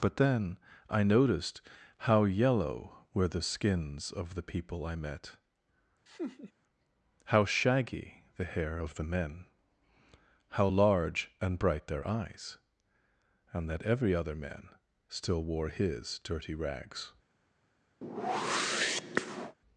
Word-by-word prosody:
But - - +1
then 120 -10 +3 0.3
I 110 -1 +3
noticed 110 - +4 0.5
how 110 -1 +8
yellow 110 +2 +1
were 90 -1 +3
the 85 +1 -3
skins 80 -7 -1
of 95 -3 -7
the 85 -3 -6
people 85 0 -7
I 85 0 -5
met, 75 -3 -9 1.9
how 105 -1 +6
shaggy 125 +4 +1
the - - -4
hair 80 0 -3
of 80 -1 -7
the - - -5
men, 85 +1 -4 1.0
how 100 - +3
large 95 -4 +4
and 90 -1 -1
bright 90 -4 +1
their - - -5
eyes, 105 -1 -5 0.9
and 85 -2 -4
that 80 +1 -5
every 110 -3 +3
other 85 -3 -1
man 75 -2 -11 0.4
still 85 -3 -2
wore 80 -1 -2
his 75 - -2
dirty 80 -1 -6
rags. 70 -5 -7
90 Hz, 110 wpm, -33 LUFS, 80-105 Hz, 1.9 s, how